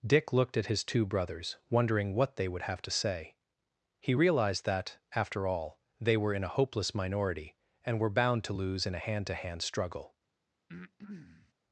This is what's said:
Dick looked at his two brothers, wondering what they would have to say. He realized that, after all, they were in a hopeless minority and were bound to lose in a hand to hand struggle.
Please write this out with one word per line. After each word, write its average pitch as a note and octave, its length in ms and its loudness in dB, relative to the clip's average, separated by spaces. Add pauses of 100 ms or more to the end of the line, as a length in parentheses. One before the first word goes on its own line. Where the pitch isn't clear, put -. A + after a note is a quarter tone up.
Dick C#3+ 280 4
looked B2 240 4
at A2 80 0
his G#2 180 -2
two A2+ 220 2
brothers, F2+ 520 -4 (120)
wondering A2 460 2
what C3 200 2
they F#2+ 120 0
would F2+ 160 -4
have F#2 180 -4
to - 100 -8
say. F2 440 -4 (640)
He C3 160 0
realized B2 500 2
that, F#2+ 340 -2 (160)
after G2+ 320 -2
all, E2 320 -2 (220)
they A2+ 160 4
were G#2 180 2
in G2 100 -2
a F2+ 120 -4
hopeless C3 380 0
minority F#2 600 -2 (300)
and A2+ 140 0
were A2 100 2
bound A#2+ 360 2
to G#2 80 -4
lose F#2+ 340 -2
in F#2+ 80 -2
a E2 100 -6
hand G#2 260 -4
to F#2 80 -2
hand E2+ 280 -6
struggle. - 520 -6 (1600)